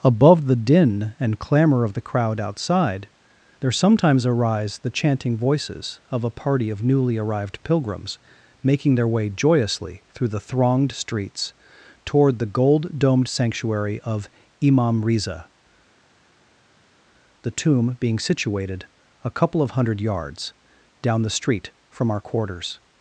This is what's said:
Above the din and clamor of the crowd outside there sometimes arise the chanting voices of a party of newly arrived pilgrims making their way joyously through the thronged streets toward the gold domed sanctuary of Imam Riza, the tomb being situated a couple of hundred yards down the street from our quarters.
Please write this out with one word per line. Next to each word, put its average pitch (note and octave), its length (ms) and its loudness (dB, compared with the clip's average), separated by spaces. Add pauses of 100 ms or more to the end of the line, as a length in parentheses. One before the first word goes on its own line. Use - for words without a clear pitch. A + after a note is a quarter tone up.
Above C#3+ 440 6
the C3 80 4
din A2 640 2
and A2 180 -2
clamor D3 460 2
of G#2 100 -2
the A#2 80 -6
crowd A2+ 380 -2
outside G2+ 680 -2 (520)
there C3 120 -2
sometimes D#3+ 540 4
arise A2+ 540 0
the B2+ 100 -6
chanting C3 480 -2
voices B2+ 640 -4 (100)
of A#2+ 140 -4
a A#2 80 -2
party C3 400 -2
of G#2 100 -8
newly B2 380 0
arrived G#2 440 -6
pilgrims G#2 540 -4 (460)
making C#3 320 2
their A#2+ 120 2
way A2+ 220 0
joyously G2+ 720 0 (140)
through B2 140 -2
the G#2 100 -4
thronged B2+ 520 0
streets - 600 -8 (540)
toward C#3+ 340 2
the A#2 60 -2
gold C#3 520 0
domed C3 300 2
sanctuary A2 800 -2
of G#2+ 240 -6 (340)
Imam A#2+ 380 4
Riza, G2+ 440 -2 (2000)
the A#2 80 -4
tomb B2+ 480 0
being A2+ 180 0
situated G2 680 -4 (380)
a B2 60 -4
couple E3 320 -2
of B2+ 100 -2
hundred A2+ 300 -2
yards E2+ 520 -8 (500)
down A2+ 180 0
the A2 80 -2
street - 400 -4 (180)
from A#2 220 -4
our G#2 120 -4
quarters. G2 600 -6 (200)